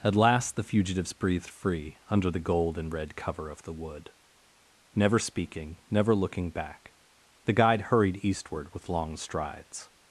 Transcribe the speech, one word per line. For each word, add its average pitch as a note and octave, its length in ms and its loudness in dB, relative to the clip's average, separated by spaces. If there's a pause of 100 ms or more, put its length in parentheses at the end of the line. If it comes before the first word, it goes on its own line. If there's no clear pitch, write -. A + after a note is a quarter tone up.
At G2+ 120 2
last A#2 400 4
the G#2+ 80 -2
fugitives F#2 500 0
breathed F2+ 340 0
free D#2 520 -6 (100)
under F#2+ 220 2
the D#2+ 80 -4
gold E2 400 0
and D#2+ 120 -6
red D#2 240 -6
cover D#2 360 -8
of D2 100 -16
the E2 120 -12
wood. D#2+ 380 -12 (840)
Never G#2 240 4
speaking, D#2+ 720 -6
never G#2 240 4
looking F#2 340 -2
back, - 460 -10 (500)
the A2+ 80 2
guide A2+ 280 4
hurried G2+ 420 4
eastward E2 500 -4
with - 160 -12
long D#2+ 260 -2
strides. - 760 -8 (180)